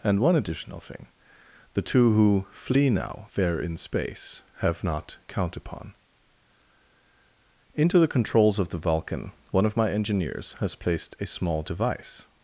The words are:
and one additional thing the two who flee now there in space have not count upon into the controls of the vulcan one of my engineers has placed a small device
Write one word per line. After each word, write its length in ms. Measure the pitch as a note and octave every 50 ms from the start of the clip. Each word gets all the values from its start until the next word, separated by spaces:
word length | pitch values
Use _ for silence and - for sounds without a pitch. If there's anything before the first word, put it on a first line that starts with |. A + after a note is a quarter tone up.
| -
and 160 | A2 G2+ G2
one 160 | A#2 D#3+ F#3
additional 440 | D3+ G#2+ - D#2+ - - - - -
thing 280 | - - - - - - _ _ _ _ - - - - - - - _ _
the 80 | G2+
two 320 | F#2+ - - B2+ A#2+ A#2 G#2+
who 340 | G#2+ G#2+ G#2 G2+ G2 G2 -
flee 380 | - - - - C3 C3+ C#3+ C#3
now 380 | A2+ E2 A#1 - - - G2+ - -
there 260 | G2 F#2+ F2 E2+ C#2+
in 180 | - E2+ E2
space 640 | D#2+ - - - G2+ D2 - - - - - - - _ _ _
have 260 | - - E2+ E2 - -
not 340 | F2 D#2 D2+ - - - - _
count 280 | - - G2+ F2+ F2 -
upon 400 | - _ - - - - G2+ - _ _ _ _ _ _ _ _ _ _ _ _ _ _ _ _ _ _ _ _ _ _ _ _ _ _ _ _ _ _ _ _ _ _ _ _
into 260 | D3 D3+ F3 - F3
the 80 | E3
controls 500 | D3+ - C3+ G#2+ - - A#2 G#2+ G#2+ G2+
of 120 | G#2 F2+ -
the 80 | -
vulcan 560 | E2 E2+ F2+ D#2+ D#2+ - - - C2+ G#1+ - - _ _ _
one 140 | - F#2+ G2+
of 120 | G#2+ G#2
my 140 | A#2 A2+ F#2+
engineers 600 | E2+ G#2+ G#2 - G#2 F#2+ E2+ B1+ G1+ - - - - -
has 160 | G#2+ F2+ -
placed 400 | _ - F2+ E2+ D#2 - - - _
a 60 | -
small 360 | - - - F#2 F2 D#2+ D#2
device 680 | D#2 - E2+ F#2 A#2 B2 - - - - - - - _ _ _